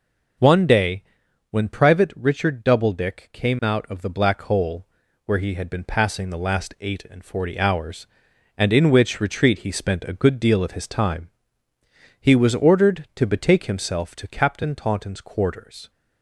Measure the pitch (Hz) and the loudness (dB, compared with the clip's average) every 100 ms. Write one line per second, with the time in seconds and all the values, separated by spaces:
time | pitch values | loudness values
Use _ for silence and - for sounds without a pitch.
0 | _ _ _ _ 131 180 170 113 90 95 | _ _ _ _ 4 4 4 4 2 -4
1 | _ _ _ _ _ 107 107 - 143 165 | _ _ _ _ _ -4 -4 2 4 4
2 | 185 - 123 143 165 127 127 120 110 90 | 0 0 -2 -2 -4 -2 0 2 0 -2
3 | 92 - _ - 123 127 110 107 - 95 | -6 -8 _ -6 -4 -2 -2 -4 -6 -10
4 | 95 92 101 98 - 104 82 85 - _ | -8 0 0 0 -2 0 0 -6 -14 _
5 | _ _ - 101 98 90 90 90 - - | _ _ -4 -2 -2 -6 -8 -8 -4 0
6 | 110 - 95 85 92 95 - - 101 98 | 0 -2 -8 -6 -4 -4 -6 -12 -10 -10
7 | - 92 - 98 90 87 98 90 80 85 | -12 -20 -10 -8 -6 -2 -2 -2 -6 -14
8 | - _ _ _ _ - 104 120 160 127 | -20 _ _ _ _ -2 2 4 6 4
9 | 117 - 104 - 135 104 101 - - 90 | 4 -2 -6 2 2 2 -6 -6 -4 -4
10 | - 95 139 131 113 101 90 - - - | -6 0 2 2 0 2 0 -8 -8 -4
11 | 101 80 85 _ _ _ _ _ _ _ | -2 -4 -12 _ _ _ _ _ _ _
12 | _ _ 135 131 120 120 151 185 202 185 | _ _ 2 4 4 4 4 4 2 0
13 | - - 113 101 - 185 - 95 - 87 | -14 -4 -2 0 2 2 0 -6 -4 -6
14 | 85 - - - 143 - 151 147 110 104 | -8 -12 -14 -2 -2 -2 -8 -4 -4 -4
15 | 98 95 - - 92 - - - - _ | -6 -14 -10 -4 -4 -4 -20 -20 -20 _
16 | _ _ | _ _